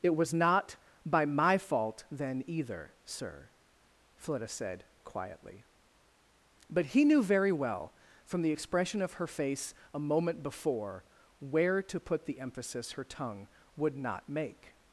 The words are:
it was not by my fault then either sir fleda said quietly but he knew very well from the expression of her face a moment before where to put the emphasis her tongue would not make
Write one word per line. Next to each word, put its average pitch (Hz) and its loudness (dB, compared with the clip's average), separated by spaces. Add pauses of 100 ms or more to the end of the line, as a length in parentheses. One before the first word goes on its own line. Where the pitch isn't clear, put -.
it 175 4
was 156 2
not 170 4 (280)
by 156 4
my 151 4
fault 113 -2
then 131 -4
either 117 -6 (100)
sir 71 -10 (640)
fleda 123 -4
said 95 -6 (200)
quietly 95 -12 (1040)
but 165 2
he 254 4
knew 294 8
very 196 4
well 98 -2 (300)
from 180 -2
the 160 4
expression 180 0
of - -2
her 170 -4
face 139 -4 (220)
a 147 -4
moment 147 2
before 110 -4 (360)
where 170 2
to - -6
put - -2
the 131 -8
emphasis 123 -8
her 131 -8
tongue 104 -10 (280)
would 147 0
not 123 -6
make 143 -6 (180)